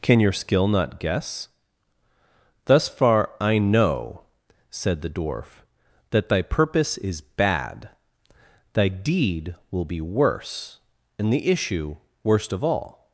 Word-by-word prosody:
"Can 120 -2 +6
your 105 -3 +5
skill 95 0 +1
not 95 -6 0
guess?" - - -4 1.2
"Thus 140 +4 +6
far 115 -5 +3
I 105 +1 +3
know," 105 -1 +2 0.5
said 75 +5 -3
the 85 - -5
Dwarf, 80 0 -7 0.5
"that - - +1
thy 95 - +4
purpose 155 - +1
is 95 -5 -6
bad, 85 -4 -2 0.8
thy 105 -3 +4
deed 95 - -2
will 90 -2 -3
be 85 +1 -7
worse, 100 - -2 0.4
and 105 +2 0
the 140 - 0
issue 85 - -1 0.3
worst 110 -1 +2
of 95 - -4
all." - - -3
100 Hz, 130 wpm, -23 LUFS, 85-110 Hz, 1.2 s, Can